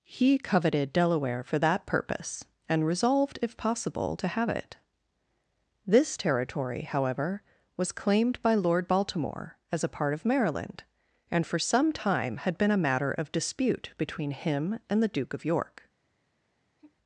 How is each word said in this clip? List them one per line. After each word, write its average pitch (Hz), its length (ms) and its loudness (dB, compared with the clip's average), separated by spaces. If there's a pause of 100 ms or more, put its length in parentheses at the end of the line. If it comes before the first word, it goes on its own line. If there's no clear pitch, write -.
He 269 340 2
coveted 156 560 0
Delaware 143 500 2
for - 160 -2
that 160 260 2
purpose, - 600 -4 (220)
and 160 180 2
resolved 254 560 2
if 226 160 -4
possible - 600 -2
to - 120 -4
have 226 220 -2
it. - 280 -6 (1080)
This 233 320 4
territory, 127 640 -2
however, 143 600 -2 (360)
was 180 140 -2
claimed 226 500 0
by 226 140 4
Lord 175 320 2
Baltimore - 680 -2 (140)
as 165 120 -2
a 156 60 -2
part 143 240 0
of 160 120 -6
Maryland, 226 580 0 (480)
and 170 140 2
for 165 140 -2
some 302 320 2
time 127 460 -2
had 175 200 -4
been 208 140 2
a 202 60 2
matter 135 340 2
of - 200 -4
dispute - 680 -2
between 147 340 -4
him 156 480 -2 (100)
and 214 120 2
the 220 60 2
Duke 135 260 -4
of - 120 -10
York. - 380 -2 (1200)